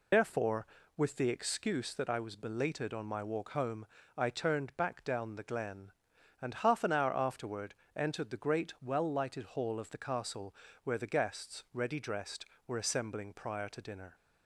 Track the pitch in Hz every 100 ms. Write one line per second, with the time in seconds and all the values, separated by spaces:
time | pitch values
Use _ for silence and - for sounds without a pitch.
0 | _ 208 220 - 113 110 - - - -
1 | 147 - 123 117 - - 220 151 - -
2 | 131 117 113 101 113 110 156 - 113 113
3 | 107 107 104 110 104 147 123 110 107 -
4 | - - 123 - 165 151 135 - 175 -
5 | - 123 113 104 104 120 104 98 101 _
6 | _ _ - _ 127 - 226 240 196 151
7 | 135 - 131 - 110 104 101 - _ -
8 | 151 151 135 120 143 156 - - 123 139
9 | 165 139 135 - 110 - 117 110 107 -
10 | - 127 113 113 98 - - - - 117
11 | 117 151 107 - - - - 123 120 151
12 | 123 101 98 - - - - 117 - 131
13 | 113 107 101 - 117 104 101 - 110 98
14 | 92 - _ _